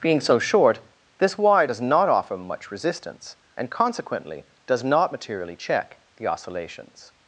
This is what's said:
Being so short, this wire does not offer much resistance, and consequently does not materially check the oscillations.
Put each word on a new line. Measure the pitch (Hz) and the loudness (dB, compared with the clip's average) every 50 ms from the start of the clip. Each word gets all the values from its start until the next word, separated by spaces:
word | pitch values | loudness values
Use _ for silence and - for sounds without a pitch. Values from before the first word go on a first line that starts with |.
Being | - 165 160 143 | 4 2 2 2
so | - - 131 113 | 4 2 2 2
short, | - - - 208 156 117 110 - - - _ _ _ _ _ _ | 2 2 4 6 6 6 4 2 -6 -20 _ _ _ _ _ _
this | 185 190 - | 0 0 2
wire | - 208 208 202 190 160 | 2 4 4 6 4 4
does | 127 117 107 | 2 -2 -4
not | 123 123 143 170 196 180 | 0 2 2 4 4 4
offer | 127 98 - - 101 | 2 0 0 -2 -8
much | 92 92 92 82 - - - | -8 -6 -10 -10 -10 -10 -14
resistance, | 101 98 - 170 170 - - - - - - - - _ _ _ _ | -12 -4 -4 -4 -4 -4 -12 -16 -16 -16 -20 -20 -20 _ _ _ _
and | - 123 123 | -10 -10 -8
consequently | - - 226 247 240 - - - 127 98 - - 80 71 - _ _ _ _ | -2 -2 -2 0 0 -6 -8 -6 -8 -8 -8 -10 -14 -14 -16 _ _ _ _
does | - 131 117 120 | -2 -2 0 2
not | 131 143 156 185 - | 2 2 2 2 0
materially | 143 123 - - 107 98 87 85 85 | -4 -10 -10 -10 -8 -8 -8 -10 -12
check | - - - 156 104 - - - _ _ _ _ | -12 -4 -2 -2 -2 -2 -6 -18 _ _ _ _
the | _ 113 | _ -4
oscillations. | 95 82 - - 92 90 87 85 82 - - - - _ - - - _ _ _ | -4 -4 -4 -8 -10 -8 -8 -10 -10 -14 -18 -20 -20 _ -20 -20 -20 _ _ _